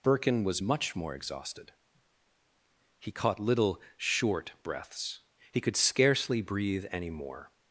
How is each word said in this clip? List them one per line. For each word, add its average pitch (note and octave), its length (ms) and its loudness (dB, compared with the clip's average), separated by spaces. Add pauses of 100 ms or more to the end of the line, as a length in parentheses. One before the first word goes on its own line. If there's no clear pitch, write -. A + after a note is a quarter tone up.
Birkin C3 400 4
was F#2+ 200 0
much B2+ 340 -2
more D#2+ 180 -4
exhausted. - 600 -10 (1300)
He G#2+ 120 -8
caught - 280 0
little, G#2+ 420 2 (160)
short - 560 -2 (100)
breaths, - 580 -8 (300)
he A#2+ 100 0
could - 160 0
scarcely C3 640 4
breathe G2 500 -2
any F2 180 -4
more. C#2 420 -10 (200)